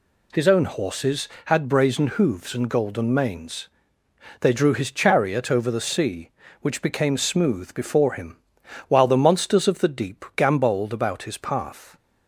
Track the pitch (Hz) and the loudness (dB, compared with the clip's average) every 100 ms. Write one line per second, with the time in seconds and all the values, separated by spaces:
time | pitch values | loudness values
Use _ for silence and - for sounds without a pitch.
0 | _ _ _ - 160 190 127 - 95 - | _ _ _ 0 4 4 2 -4 -8 -4
1 | 135 139 - - - 160 131 135 135 123 | -4 -4 -8 -14 0 0 2 2 2 2
2 | 143 - 185 92 - 120 120 123 104 107 | -2 2 0 0 -6 -4 0 0 -2 -4
3 | 113 131 127 85 80 - - _ _ _ | 0 0 0 -6 -12 -14 -16 _ _ _
4 | _ _ - - 135 120 147 135 135 - | _ _ -20 -2 0 4 2 2 -4 0
5 | 202 185 98 104 - 123 120 117 - - | 2 2 0 -4 0 0 0 -4 -4 -2
6 | 139 85 82 _ - _ 147 - 156 - | -2 -4 -14 _ -20 _ -6 -4 -6 -2
7 | 147 135 - 175 165 95 78 - - 151 | -2 0 -2 0 0 -2 -8 -10 0 2
8 | 139 - 85 - _ _ - - - 135 | 2 -2 -14 -18 _ _ -20 -20 2 4
9 | 127 131 147 185 - 202 196 180 175 135 | 6 6 4 4 2 2 2 0 -2 -2
10 | 98 - - - 139 147 127 98 104 110 | -8 -8 -12 0 2 2 2 0 -4 -4
11 | 113 90 - - - 131 76 - - _ | -4 -4 -12 -12 -6 -6 -6 -16 -20 _
12 | _ _ | _ _